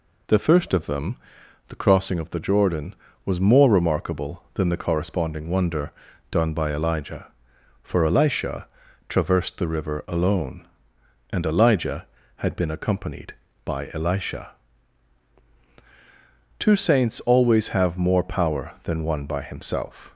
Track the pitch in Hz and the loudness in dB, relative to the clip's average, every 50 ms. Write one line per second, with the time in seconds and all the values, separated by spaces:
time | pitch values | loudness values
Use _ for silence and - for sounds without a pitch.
0 | _ _ _ _ _ - 110 101 - - 165 180 - - - 85 - - 73 71 | _ _ _ _ _ 0 0 2 4 4 4 4 4 2 -2 -2 0 -2 -4 -4
1 | 71 90 123 - _ - - - - - _ _ _ _ - _ - 107 95 92 | -4 -6 -8 -8 _ -20 -20 -20 -20 -20 _ _ _ _ -12 _ 4 4 4 4
2 | - - 92 85 80 - - 85 - - 98 104 104 95 82 78 73 - - _ | 4 0 -4 -4 -4 -4 -6 -6 -2 0 2 2 2 2 0 -4 -6 -10 -14 _
3 | _ - _ _ _ - 92 90 95 101 120 139 143 127 107 90 87 85 78 76 | _ -20 _ _ _ -4 -2 2 4 6 6 8 8 6 6 4 4 2 0 -2
4 | - - 82 71 71 73 - - _ _ _ - 95 87 87 85 - - 82 78 | -2 -6 -6 -6 -6 -8 -8 -12 _ _ _ -2 0 0 0 -2 -2 -2 -2 -2
5 | 80 - - 90 82 80 78 78 78 82 87 95 90 85 82 76 73 73 _ - | -2 -4 -2 -2 -2 -2 -4 -8 -6 -2 -2 0 0 0 -2 -4 -6 -6 _ -20
6 | - - - _ _ _ - 85 82 80 80 80 78 76 76 76 78 82 80 78 | -20 -20 -20 _ _ _ -2 0 0 0 0 -2 -2 -2 -2 -2 0 0 -2 -2
7 | 71 - - 73 - - _ _ _ _ _ _ _ _ _ _ _ - - 90 | -4 -8 -14 -14 -16 -18 _ _ _ _ _ _ _ _ _ _ _ -4 0 0
8 | 82 78 87 123 151 147 - - - 69 - 80 - _ _ _ _ - _ _ | 2 2 2 2 2 0 -2 -4 -6 -6 -8 -10 -12 _ _ _ _ -20 _ _
9 | _ _ - - 82 78 92 92 82 - _ - 95 80 80 78 76 78 76 73 | _ _ -2 -2 2 2 2 2 2 -2 _ -4 -4 -2 -2 -4 -4 -4 -6 -6
10 | - - 90 85 87 95 104 92 73 65 67 - - _ _ _ _ _ _ _ | -6 -4 -2 0 2 2 2 0 -2 -6 -10 -14 -18 _ _ _ _ _ _ _
11 | _ _ _ _ _ _ - 92 80 80 78 90 113 120 110 85 - 71 69 76 | _ _ _ _ _ _ -6 -2 -2 0 2 4 4 4 4 2 -2 -6 -6 -8
12 | - _ _ _ _ _ _ - - 92 87 - 87 78 78 - - - 98 - | -12 _ _ _ _ _ _ -4 -4 -4 -2 -2 -4 -4 -4 -4 -2 -4 -4 -2
13 | - 82 69 - - - - _ _ _ _ _ _ - 73 69 71 - - 78 | -4 -8 -10 -10 -14 -16 -18 _ _ _ _ _ _ -6 -6 -6 -6 -8 -6 -4
14 | 80 85 92 98 - - - 57 - - _ _ _ _ _ _ _ _ _ _ | -2 -2 -2 -2 -4 -8 -10 -10 -14 -16 _ _ _ _ _ _ _ _ _ _
15 | _ _ _ _ _ _ _ _ _ _ _ _ _ _ _ - _ _ _ _ | _ _ _ _ _ _ _ _ _ _ _ _ _ _ _ -20 _ _ _ _
16 | _ _ _ _ _ _ _ _ _ _ _ _ - 214 208 - - - 147 131 | _ _ _ _ _ _ _ _ _ _ _ _ 2 2 2 4 4 2 2 4
17 | 127 110 - - - 120 123 127 127 120 113 110 107 - - 98 92 90 87 90 | 2 0 -2 -4 2 2 4 4 6 4 4 2 2 0 0 0 0 0 0 0
18 | 90 90 92 90 87 - - - 87 80 78 69 65 - - - - - 82 80 | 0 2 2 2 0 0 -2 0 0 0 0 -4 -6 -8 -16 -12 -6 -4 -4 -2
19 | 80 80 78 73 71 71 76 71 65 - 78 76 - - - 67 - - - - | -2 -2 -2 -4 -4 -6 -6 -6 -6 -8 -12 -10 -6 -4 -4 -4 -4 -8 -12 -20
20 | - - _ | -20 -20 _